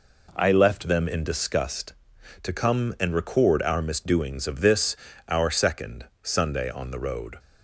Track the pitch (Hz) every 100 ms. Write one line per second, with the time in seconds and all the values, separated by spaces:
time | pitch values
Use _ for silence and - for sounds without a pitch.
0 | _ _ - - 98 95 101 101 87 85
1 | 82 82 76 69 - 78 67 - - -
2 | _ - - - - - 117 123 120 -
3 | 90 82 - 131 113 78 76 82 80 76
4 | - 87 71 67 73 71 101 107 - -
5 | - - - 82 82 - 95 - 52 60
6 | - _ - - 78 69 64 67 64 62
7 | 67 60 57 60 _ _